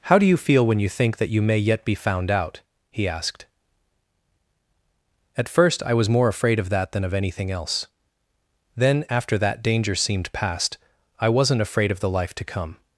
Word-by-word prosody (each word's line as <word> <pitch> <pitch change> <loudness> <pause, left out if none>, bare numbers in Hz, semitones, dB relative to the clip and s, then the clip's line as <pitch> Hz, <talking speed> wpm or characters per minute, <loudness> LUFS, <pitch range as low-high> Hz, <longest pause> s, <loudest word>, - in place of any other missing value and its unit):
"How 185 +2 +6
do 200 - +5
you 185 -2 +6
feel 135 -5 +4
when 110 -2 +2
you 100 -1 0
think 115 +3 0
that - - -2
you 110 -1 +1
may 110 +1 +2
yet 110 +1 0
be 105 - 0
found 90 -1 -3
out?" 100 -5 -2 0.3
he 105 - -3
asked. 80 -2 -5 1.9
"At - - -2
first 170 0 +4
I 120 - -1
was 115 -2 +2
more 120 +1 +4
afraid 115 +2 +1
of 95 - -4
that 95 -2 -2
than 100 -3 -3
of 95 0 -4
anything 95 -1 -3
else. 90 -4 -3 0.9
Then 140 +5 +2
after 120 -3 -1
that 105 +2 -1
danger 115 -3 0
seemed 90 0 -1
past, - - -2 0.4
I 110 - +1
wasn't 130 0 +3
afraid 105 0 0
of 95 -2 -4
the 95 - -1
life 90 -1 -3
to - - -8
come. 80 -5 -8
110 Hz, 195 wpm, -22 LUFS, 95-120 Hz, 1.9 s, How